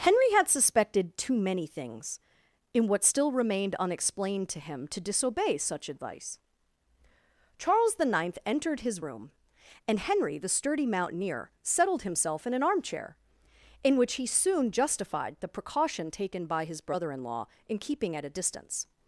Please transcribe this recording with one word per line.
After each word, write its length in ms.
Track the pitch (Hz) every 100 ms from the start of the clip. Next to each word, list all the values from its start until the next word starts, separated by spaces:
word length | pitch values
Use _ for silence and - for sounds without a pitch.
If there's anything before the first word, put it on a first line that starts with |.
Henry 300 | 349 466 523
had 160 | 415 -
suspected 640 | 277 - 226 208 202 175
too 240 | - - 247
many 280 | 190 185 156
things 520 | - 123 113 - - _ _ _ _ _
in 140 | 240 226
what 160 | 202
still 280 | - 277 294
remained 440 | 254 226 196 196
unexplained 760 | - 185 175 - - 196 196 190
to 100 | 156
him 280 | 151 139 143
to 120 | -
disobey 600 | 180 196 254 226 415 151
such 300 | - 151 -
advice. 500 | 139 120 - - - _ _ _ _ _ _ _ _ _ _ _ _
Charles 340 | - 427 466
the 120 | -
Ninth. 340 | 285 180 175 -
entered 360 | - 285 330 285
his 240 | 240 190
room, 300 | 156 113 117 _ _ _ - - -
and 100 | 214
Henry, 400 | - 403 208 147
the 80 | 185
sturdy 400 | - 277 311 262
mountaineer, 640 | 190 170 170 196 127 - _
settled 400 | - - 381 330
himself 440 | 202 160 165 156 247
in 60 |
an 100 | 247
armchair, 540 | 302 392 - - - - _ _ _ _ - -
in 140 | 269 269
which 160 | 247
he 120 | -
soon 460 | 247 - 370 370 240
justified 640 | 208 285 - 196 151 117 156
the 80 | 185
precaution 640 | - - 285 311 - 160
taken 340 | - 190 185
by 180 | 165 160
his 160 | 160 156
brother 320 | - 180 170
in 140 | 135
law 240 | 123 117 107 _ -
in 100 | 214
keeping 380 | - 294 180
at 100 | 151
a 80 | 143
distance. 540 | 165 185 - - - - _